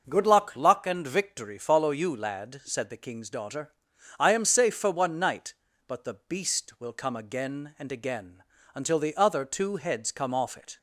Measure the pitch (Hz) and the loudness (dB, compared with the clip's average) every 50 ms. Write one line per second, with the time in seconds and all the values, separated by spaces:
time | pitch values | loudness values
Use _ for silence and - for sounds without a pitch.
0 | _ - 139 196 196 214 214 202 208 - - 117 143 175 196 196 - 185 180 180 | _ 2 0 2 6 8 6 6 6 2 -8 4 6 6 6 6 2 -4 -4 -2
1 | 165 131 127 190 196 - _ - 113 104 104 98 - - 156 156 156 151 143 143 | -4 0 0 -2 -2 -2 _ -12 -10 -10 -10 -8 2 4 4 6 6 2 0 0
2 | 175 185 143 107 107 107 98 98 104 120 135 139 - - - 139 113 101 120 - | -2 -2 -2 -2 -4 -4 -4 -6 -10 -12 -14 -18 -10 -6 -4 -4 -4 -6 -8 -12
3 | - 135 117 113 110 - - 123 107 104 127 151 147 - _ _ _ _ _ _ | -12 -12 -10 -10 -12 -10 -8 -8 -8 -6 -8 -10 -10 -12 _ _ _ _ _ _
4 | - - - - 139 180 214 233 214 - - - 247 220 - - - 202 175 170 | -20 -20 -2 2 4 4 4 4 2 2 4 4 4 2 2 0 -2 0 2 2
5 | 185 170 160 160 185 175 120 92 _ - - _ _ _ _ _ _ _ 127 - | 0 0 0 0 0 0 0 -2 _ -16 -20 _ _ _ _ _ _ _ -10 -8
6 | _ 123 110 - _ _ 165 196 175 - - - - - - _ 120 120 117 - | _ -10 -10 -10 _ _ -8 -4 -4 -2 -4 -4 -4 -8 -18 _ -12 -12 -10 -6
7 | - 135 120 113 110 104 123 127 135 135 139 143 147 147 147 - 147 131 135 120 | -6 -6 -6 -6 -8 -6 -6 -4 -4 -4 -6 -8 -10 -12 _ -14 -10 -10 -10 -6
8 | 117 131 127 110 98 90 87 92 _ _ _ _ _ - _ 139 135 156 165 156 | -4 -4 -4 -4 -8 -12 -20 -20 _ _ _ _ _ -16 _ -8 -2 0 0 2
9 | 151 151 - 185 202 214 170 143 139 135 - - 196 196 202 185 131 175 139 110 | 2 -2 2 4 4 4 4 0 -4 -4 -4 -4 -2 -2 -2 -4 -2 -4 -4 -2
10 | 110 - - - 139 127 127 131 123 - - 110 - - - _ | -4 -8 -4 -4 -4 -2 0 -2 -2 -2 -6 -16 -16 -20 -20 _